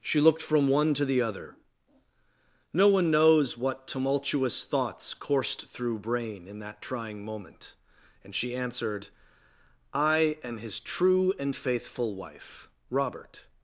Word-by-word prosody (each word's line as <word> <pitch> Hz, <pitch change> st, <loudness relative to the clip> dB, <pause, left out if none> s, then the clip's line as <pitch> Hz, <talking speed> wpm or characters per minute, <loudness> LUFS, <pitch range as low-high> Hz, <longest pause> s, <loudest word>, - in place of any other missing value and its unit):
She 155 Hz, -, +1 dB
looked 160 Hz, +1 st, +5 dB
from 150 Hz, -2 st, +2 dB
one 150 Hz, +2 st, +3 dB
to 145 Hz, +1 st, +2 dB
the 135 Hz, -2 st, +1 dB
other 110 Hz, -4 st, -5 dB, 1.2 s
no 195 Hz, +4 st, +5 dB
one 190 Hz, -5 st, +4 dB
knows 155 Hz, -4 st, +5 dB
what 130 Hz, +1 st, -4 dB
tumultuous 135 Hz, -1 st, +2 dB
thoughts -, -, -1 dB
coursed 140 Hz, -2 st, -1 dB
through 120 Hz, -3 st, -4 dB
brain 110 Hz, -4 st, -5 dB
in 105 Hz, +1 st, -11 dB
that 105 Hz, 0 st, -11 dB
trying 110 Hz, -5 st, -6 dB
moment 110 Hz, -3 st, -10 dB, 0.5 s
and 100 Hz, -, -16 dB
she 125 Hz, +4 st, -1 dB
answered: 120 Hz, -5 st, 0 dB, 0.8 s
"I 155 Hz, +2 st, +2 dB
am 120 Hz, -2 st, -7 dB
his 110 Hz, -1 st, -2 dB
true 185 Hz, +1 st, +3 dB
and 140 Hz, -1 st, -3 dB
faithful 120 Hz, -4 st, -3 dB
wife, 95 Hz, -, -13 dB, 0.2 s
Robert. -, -, -4 dB
130 Hz, 135 wpm, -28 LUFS, 110-150 Hz, 1.2 s, looked